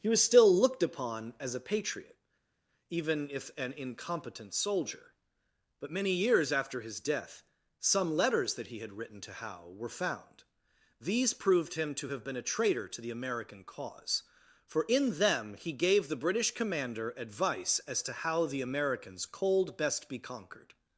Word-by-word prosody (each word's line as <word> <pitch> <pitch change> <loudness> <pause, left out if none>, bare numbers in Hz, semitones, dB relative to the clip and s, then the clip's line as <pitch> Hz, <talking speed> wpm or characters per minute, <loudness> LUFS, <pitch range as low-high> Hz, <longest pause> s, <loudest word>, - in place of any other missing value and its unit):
He 215 - 0
was 225 -1 +7
still 470 -5 +10
looked 260 -8 +4
upon 120 -7 -3
as 130 -2 -5
a 125 - -4
patriot, 370 - -4 0.7
even 160 -4 -2
if 135 -1 -7
an 130 -1 -4
incompetent 130 - -8
soldier. 205 -2 -1 0.7
But 145 - -11
many 195 +1 0
years 180 - +4
after 135 -3 0
his 110 -3 -8
death - - -4 0.4
some 185 -5 +4
letters - - +3
that - - -9
he 115 - -10
had 110 -1 -10
written 105 0 -11
to - - -11
Howe 85 0 -11
were 115 +6 -8
found. - - -6 0.6
These 235 +7 +2
proved 180 -3 +2
him 155 -3 -3
to 140 -1 -4
have 140 -5 -6
been 135 -2 -7
a 120 - -5
traitor 225 -1 +1
to - - -9
the 120 +1 -7
American 115 -5 -7
cause. - - -4 0.4
For 155 - -1
in 255 -2 +3
them 115 - +3
he 165 - -7
gave 185 +7 +3
the 155 - -3
British 215 +9 +2
commander 135 - -3
advice 110 -4 0
as - - -1
to - - -5
how 165 0 0
the 135 -2 -4
Americans 130 -9 -2
cold 190 -1 0
best 150 -2 -1
be 130 -3 -7
conquered. 120 -8 -14
145 Hz, 170 wpm, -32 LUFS, 120-190 Hz, 0.7 s, still